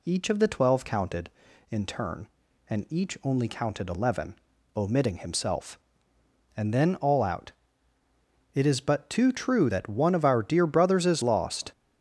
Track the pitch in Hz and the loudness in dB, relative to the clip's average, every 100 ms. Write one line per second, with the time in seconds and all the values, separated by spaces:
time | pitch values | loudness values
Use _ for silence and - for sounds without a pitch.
0 | - 180 - 208 214 - 127 131 - 107 | -2 -2 -2 2 2 4 4 4 0 -4
1 | 90 85 85 _ _ - _ 110 101 - | -2 -4 -8 _ _ -20 _ -6 -4 -6
2 | 98 78 101 _ _ _ _ 107 - 160 | -6 -8 -12 _ _ _ _ -6 -4 -4
3 | 190 - 139 131 117 - 113 101 90 87 | -4 -4 -2 0 -2 -4 -6 -4 -6 -2
4 | 123 92 80 - _ _ _ 107 98 127 | -2 -2 -6 -12 _ _ _ -6 0 0
5 | 127 85 87 - 110 85 - - _ _ | 0 -4 -6 -6 -4 -4 -6 -20 _ _
6 | _ _ _ _ _ - 107 120 160 185 | _ _ _ _ _ -6 -2 2 0 2
7 | 143 143 98 85 - _ _ _ _ _ | 0 2 2 -2 -8 _ _ _ _ _
8 | _ _ _ _ _ 139 139 127 - 147 | _ _ _ _ _ 0 0 0 0 -2
9 | _ - 254 254 - 254 135 95 - 104 | _ 2 2 2 0 2 2 0 -4 0
10 | 160 180 143 120 101 165 170 160 185 190 | 2 4 4 2 2 2 4 4 4 4
11 | 175 165 120 104 82 - - _ _ _ | 2 2 2 2 0 -8 -10 _ _ _